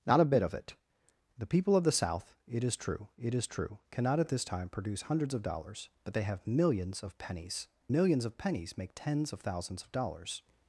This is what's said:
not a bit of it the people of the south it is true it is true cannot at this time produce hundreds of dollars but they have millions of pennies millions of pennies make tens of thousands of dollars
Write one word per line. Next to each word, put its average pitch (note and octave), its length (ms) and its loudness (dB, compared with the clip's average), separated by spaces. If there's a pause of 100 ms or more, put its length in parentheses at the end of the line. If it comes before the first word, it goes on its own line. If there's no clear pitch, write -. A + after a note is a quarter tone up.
not B2+ 140 6
a E3+ 60 8
bit C#3 160 6
of F2 120 0
it - 220 -10 (640)
the A2 100 -6
people F#3 280 4
of F#3 80 6
the D#3 80 6
south E2+ 440 0 (120)
it A#2+ 160 -2
is B2 120 2
true - 420 -4
it A#2+ 160 -2
is B2 120 0
true - 340 -6 (100)
cannot B2+ 280 2
at D#3+ 100 2
this B2+ 160 0
time F#2 240 -4
produce G2+ 340 -6
hundreds D3+ 320 0
of G#2 80 -2
dollars E2 460 -8 (140)
but - 100 -8
they A2 100 0
have G2+ 240 -4
millions A2 560 0
of G2+ 160 -12
pennies F2+ 500 -8 (240)
millions D3+ 340 4
of A2 120 -6
pennies C#3 400 -4
make F#2+ 160 -8
tens D3 380 -2
of - 80 -10
thousands F#2 420 -4
of - 100 -20
dollars F2 500 -6 (260)